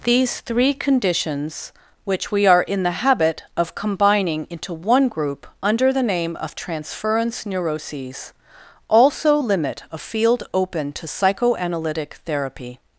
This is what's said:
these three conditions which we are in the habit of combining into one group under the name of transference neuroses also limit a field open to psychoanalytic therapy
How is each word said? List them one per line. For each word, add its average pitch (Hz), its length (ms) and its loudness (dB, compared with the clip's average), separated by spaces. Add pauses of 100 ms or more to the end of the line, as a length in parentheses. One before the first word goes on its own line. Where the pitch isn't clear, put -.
these 247 360 2
three 247 340 0
conditions 170 960 -2 (340)
which 190 260 -2
we 202 160 4
are 180 160 6
in 190 200 -2
the 175 80 2
habit 185 520 0 (140)
of 170 180 -2
combining 202 720 0
into 170 280 -8
one 240 340 2
group 147 380 -4 (160)
under 226 280 2
the 262 120 0
name 170 340 -2
of - 180 -8
transference 214 920 -4
neuroses 151 840 -6 (560)
also 285 500 6
limit 190 560 0
a 160 60 -10
field 226 440 0 (100)
open 170 420 -2
to - 120 -10
psychoanalytic 175 1080 0 (100)
therapy 135 540 -4 (180)